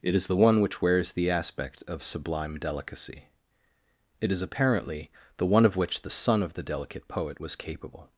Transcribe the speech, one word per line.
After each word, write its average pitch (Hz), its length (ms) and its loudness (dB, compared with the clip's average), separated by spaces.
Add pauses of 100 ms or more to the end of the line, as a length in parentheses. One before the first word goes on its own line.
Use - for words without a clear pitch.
It 90 140 0
is 95 100 4
the 95 100 0
one 110 260 6
which 98 200 -2
wears 90 300 2
the 87 180 0
aspect 87 580 -4
of 82 140 -8
sublime 78 560 -2
delicacy. - 680 -6 (960)
It 98 120 -2
is 90 100 0
apparently 92 720 -2 (260)
the - 80 0
one 107 180 6
of 101 120 6
which 90 260 0
the - 80 -10
son 110 320 2
of 90 140 -4
the 85 80 -8
delicate 71 440 -8
poet 76 320 -6
was 82 200 -4
capable. - 500 -12 (100)